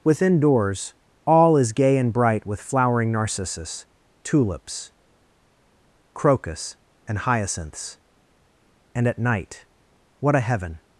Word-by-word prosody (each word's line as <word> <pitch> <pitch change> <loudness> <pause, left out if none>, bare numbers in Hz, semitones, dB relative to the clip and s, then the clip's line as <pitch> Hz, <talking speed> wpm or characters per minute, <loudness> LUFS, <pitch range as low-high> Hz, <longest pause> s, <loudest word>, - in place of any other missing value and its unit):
Within 165 +3 +3
doors, 110 -10 +1 0.3
all 165 0 +7
is 120 -5 +2
gay 135 +2 +4
and 120 -4 0
bright 115 -3 +1
with 105 +1 -7
flowering 120 -4 +1
narcissus, 100 -7 -5 0.4
tulips, - - -2 1.2
crocus, - - -1 0.3
and 105 - -4
hyacinths. 95 - -4 1.0
And 120 0 0
at 120 - -2
night, 115 -6 -3 0.5
what 145 +2 +2
a 140 - +3
heaven 90 -9 -5
120 Hz, 110 wpm, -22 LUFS, 105-135 Hz, 1.2 s, all